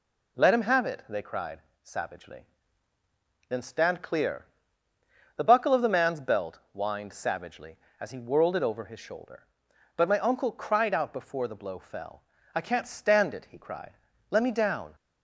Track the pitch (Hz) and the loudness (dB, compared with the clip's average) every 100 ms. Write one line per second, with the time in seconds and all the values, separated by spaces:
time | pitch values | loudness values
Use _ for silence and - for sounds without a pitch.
0 | _ _ _ - 160 233 208 262 185 98 | _ _ _ 4 4 4 2 2 0 -8
1 | - 104 - 101 82 76 _ _ - 107 | -8 -8 -6 -6 -6 -10 _ _ -10 -8
2 | 85 - - 64 _ _ _ _ _ _ | -8 -12 -18 -20 _ _ _ _ _ _
3 | _ _ _ _ _ 123 - - 170 175 | _ _ _ _ _ -6 -4 2 2 2
4 | - 165 117 65 - _ _ _ _ _ | -2 0 0 -2 -14 _ _ _ _ _
5 | _ _ _ - 151 247 285 254 240 180 | _ _ _ -2 6 6 6 2 4 4
6 | 170 160 127 107 82 - _ 98 101 104 | 2 0 0 0 0 -12 _ -4 -4 -4
7 | 104 - 120 95 87 - 78 82 _ _ | -8 -6 -4 -4 -8 -14 -18 -18 _ _
8 | 110 131 120 143 170 180 127 107 104 110 | -12 -10 0 2 4 2 -2 -2 -10 -14
9 | - 82 - - _ _ _ _ _ - | -14 -14 -14 -20 _ _ _ _ _ 0
10 | 170 202 214 254 247 - - 214 220 185 | 2 4 2 0 -2 -4 0 0 2 0
11 | 139 127 - 135 120 104 98 92 - 95 | -2 -8 -8 -4 -4 -4 -8 -10 -10 -12
12 | 80 - _ _ _ 165 - 240 - - | -12 -16 _ _ _ -8 -2 -4 -4 -4
13 | - 208 180 98 - - - 78 - _ | 4 4 4 -4 -14 -20 -12 -12 -12 _
14 | _ _ _ 202 247 226 208 143 78 76 | _ _ _ 0 2 0 0 -2 -8 -18
15 | _ _ | _ _